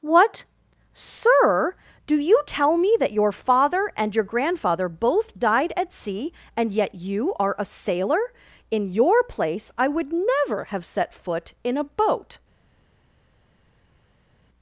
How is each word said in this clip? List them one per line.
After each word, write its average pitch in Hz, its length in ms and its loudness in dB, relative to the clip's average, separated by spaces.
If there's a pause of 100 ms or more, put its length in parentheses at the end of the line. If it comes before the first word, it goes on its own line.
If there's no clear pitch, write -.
'What, 339 420 2 (500)
sir! 359 800 2 (320)
Do 302 100 2
you 349 300 4
tell 302 280 2
me 381 240 2
that 254 140 0
your 208 180 2
father 285 640 0
and 214 200 -4
your 214 80 2
grandfather 214 640 -2
both 233 480 -2
died 233 400 0
at 359 160 -4
sea, 214 400 -8 (240)
and 226 140 -2
yet 202 240 -2
you 196 420 -4
are 196 220 -2
a 202 60 -4
sailor? 208 560 -2 (500)
In 208 160 -2
your 277 360 4
place, 165 540 -4
I 262 120 0
would 294 240 -4
never 427 520 -2
have 185 200 -6
set - 280 -4
foot - 380 -8 (140)
in 247 120 -2
a 294 60 -4
boat!' - 560 -4 (2250)